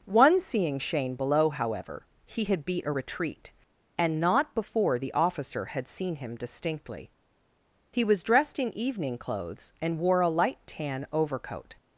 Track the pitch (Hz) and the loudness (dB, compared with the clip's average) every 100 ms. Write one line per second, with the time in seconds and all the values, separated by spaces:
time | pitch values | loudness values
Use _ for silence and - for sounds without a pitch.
0 | - 208 277 370 - 220 165 139 - 156 | 2 6 8 6 2 0 0 -2 -2 -2
1 | 131 127 135 147 156 143 117 101 - 73 | -2 -2 2 4 4 2 -2 -2 -6 -12
2 | _ _ _ - 202 185 147 180 - 143 | _ _ _ -6 -2 -2 -2 -4 -2 -4
3 | - - 165 - - _ _ _ _ - | -4 -4 -6 -6 -16 _ _ _ _ -2
4 | 170 156 170 226 302 - - 226 185 123 | 0 2 4 2 2 -4 -2 0 2 0
5 | 135 - 175 165 139 113 95 - 127 - | 0 2 0 0 -4 -4 -4 -6 -4 -4
6 | 185 147 120 117 120 - 165 156 - 92 | -4 -4 -6 -8 -6 -4 -4 -6 -8 -12
7 | - _ _ _ _ _ _ _ _ - | -12 _ _ _ _ _ _ _ _ -2
8 | 214 196 - 240 302 - 240 - 247 226 | 2 2 6 4 4 -2 -4 -2 -4 -2
9 | 139 120 - 104 87 104 - _ 165 165 | -4 -4 -4 -4 -4 -8 -12 _ -4 0
10 | 175 180 175 160 208 - - - 147 131 | 2 4 2 2 0 0 -10 -6 -4 -4
11 | 139 156 151 135 - 80 - - _ | -2 0 0 -2 -6 -10 -12 -20 _